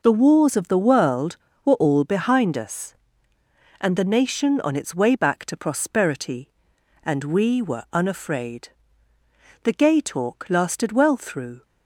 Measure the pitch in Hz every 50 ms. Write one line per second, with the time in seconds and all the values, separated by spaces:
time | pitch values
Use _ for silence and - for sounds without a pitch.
0 | - 233 220 214 254 285 302 311 302 277 - 220 180 - 190 185 196 240 262 254
1 | 175 139 123 123 139 151 - _ _ _ _ _ _ 180 180 - 151 147 143 143
2 | 143 - 202 185 - - 254 262 240 185 143 127 110 - - - - - _ _
3 | _ _ _ _ _ _ _ _ _ _ _ _ _ _ _ _ - 190 185 180
4 | 190 190 214 240 262 247 - - 294 285 277 269 - 147 135 143 - - - 175
5 | 202 233 262 - 170 143 - _ - - - - - 160 143 - - - - 226
6 | 202 160 139 - - - 131 120 135 _ _ _ _ _ _ _ _ _ _ _
7 | _ - 147 139 139 147 160 196 220 233 247 254 233 170 123 117 - _ - 170
8 | 180 196 180 - - - 156 127 120 120 117 120 - - _ _ _ _ _ _
9 | _ _ _ _ _ _ _ _ _ - - _ _ 233 - - 294 302 320 302
10 | - - - 143 123 120 - _ - - 180 175 180 170 - - 233 220 220 247
11 | 285 311 277 - - - - 143 127 120 120 123 _ _ _ _ _